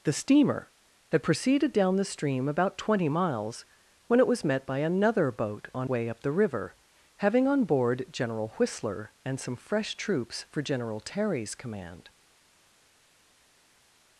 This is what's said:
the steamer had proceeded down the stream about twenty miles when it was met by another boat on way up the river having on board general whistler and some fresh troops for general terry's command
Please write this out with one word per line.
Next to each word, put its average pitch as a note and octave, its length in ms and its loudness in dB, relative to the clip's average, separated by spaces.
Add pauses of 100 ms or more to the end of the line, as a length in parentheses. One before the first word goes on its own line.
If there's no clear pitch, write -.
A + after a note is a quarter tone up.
the D3+ 100 0
steamer - 580 4 (400)
had D#3 100 4
proceeded C4+ 500 2
down F#3+ 260 2
the G3 80 2
stream C#3 440 -2
about F3 300 -2
twenty G3 280 0
miles C3+ 580 -2 (400)
when A#3+ 120 4
it B3+ 80 6
was A#3 200 0
met C3+ 180 0
by C3 140 -4
another F3+ 520 2
boat G#2+ 440 -6
on B2+ 160 -4
way A#2 220 -2
up A2+ 120 -10
the C#3 100 -2
river D3 420 0 (440)
having A#3+ 280 4
on C#4 180 2
board B2+ 460 2
general A2+ 380 -4 (100)
whistler G#2+ 540 -4 (120)
and C3 160 -4
some B2 160 -6
fresh - 380 -6
troops - 560 -4
for D3+ 120 -4
general A#2+ 380 -4
terry's F#3 540 -4
command F#2 560 -12 (2000)